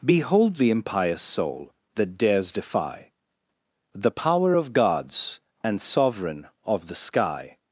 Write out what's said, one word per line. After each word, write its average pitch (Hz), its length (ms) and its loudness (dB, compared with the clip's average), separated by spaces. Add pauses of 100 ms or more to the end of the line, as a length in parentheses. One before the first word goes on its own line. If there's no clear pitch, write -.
Behold 175 520 4
the 127 160 4
impious 92 500 0
soul, 71 520 -4 (200)
that 92 240 -2
dares 101 340 2
defy - 600 -6 (840)
The - 160 0
power 180 480 2
of 151 180 0
Gods 85 680 0 (240)
and 104 180 -2
Sovereign 95 640 0 (180)
of 92 220 -2
the - 100 -10
sky 76 640 -4 (140)